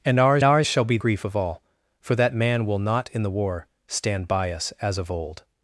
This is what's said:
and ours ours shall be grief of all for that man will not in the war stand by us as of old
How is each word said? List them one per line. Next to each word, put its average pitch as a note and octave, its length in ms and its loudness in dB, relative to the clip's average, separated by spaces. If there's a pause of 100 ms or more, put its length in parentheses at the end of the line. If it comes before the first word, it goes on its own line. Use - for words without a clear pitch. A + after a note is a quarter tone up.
and B2+ 160 2
ours C3+ 240 4
ours D3 220 6
shall B2+ 180 0
be A#2 140 0
grief G#2+ 260 0
of G2+ 120 -6
all F2+ 260 -2 (380)
for - 160 -2
that B2 180 2
man A#2 320 0
will G2+ 140 -2
not A2 320 -2
in A2+ 100 -4
the G2+ 80 -2
war F#2+ 380 -4 (200)
stand F#2+ 400 -4
by F#2+ 240 0
us E2+ 200 -8 (100)
as G2+ 160 -2
of F2+ 120 -6
old D#2+ 340 -8 (200)